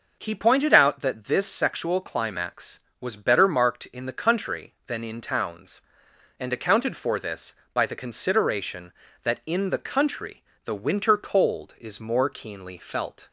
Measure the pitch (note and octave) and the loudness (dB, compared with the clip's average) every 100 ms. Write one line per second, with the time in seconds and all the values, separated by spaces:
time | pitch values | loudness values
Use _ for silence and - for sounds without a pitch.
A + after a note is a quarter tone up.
0 | _ _ - G#3+ A3+ C4+ D4+ F#3+ C#3+ - | _ _ -8 2 4 4 6 6 6 4
1 | C#3 A2 A2 E3 G3 - D3 - E3+ F3+ | -2 -2 0 0 0 -2 -2 -2 -2 -2
2 | F3+ B2 A2 F2+ F2 - - - _ _ | -2 -4 -2 -4 -6 -8 -20 -20 _ _
3 | B2 G#2 G#2 B2+ G3 C#3+ B2 - - B2+ | -8 -2 4 6 6 4 2 0 -14 -10
4 | B2+ - A3 A#3 - E2+ - _ - A2+ | -10 0 0 0 -2 -8 -10 _ -8 -6
5 | A2+ A2+ - B2+ F#2 E2+ - - _ _ | -6 -8 -4 -4 -4 -8 -20 -20 _ _
6 | _ _ _ _ B2+ B2 - G#3+ B3+ E3 | _ _ _ _ -6 -4 2 2 2 -4
7 | B2 G#2 F2+ E2 - _ _ B2 A2+ A#2 | -2 -2 -2 -8 -10 _ _ -2 -2 -2
8 | B2+ - - G3+ D#3+ G#2+ - F#2 F2 _ | -8 -4 0 0 0 -2 -6 -10 -14 _
9 | - _ A#2 B2 - F3 G3 C3+ - C4+ | -20 _ -4 -4 -2 -2 0 -2 -2 0
10 | D4 - E2+ - _ _ - G#2 A#2 G3 | 0 -2 -10 -14 _ _ -8 -4 -2 0
11 | A3 G#3 - G3 D3+ E2+ D#2 - A2+ G2+ | 2 2 4 4 4 2 -8 -14 -12 -10
12 | A2+ A#2+ C#3 - A2+ G2 F#2 F#2 - B2+ | -2 2 2 -2 -12 -10 -12 -14 -8 -6
13 | F2+ - - | -6 -8 -20